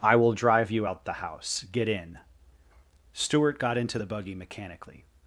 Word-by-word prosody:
I 110 +2 +8
will 115 0 +6
drive 115 0 +4
you 110 -2 0
out 95 - -6
the - - -6
house. - - -5
Get 115 -3 0
in." 85 -6 -4 1.0
Stuart 150 -1 +2
got 120 -2 0
into 120 -1 -2
the 110 -3 -4
buggy 100 -2 -8
mechanically. 90 -1 -15
110 Hz, 170 wpm, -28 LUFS, 100-120 Hz, 1.0 s, I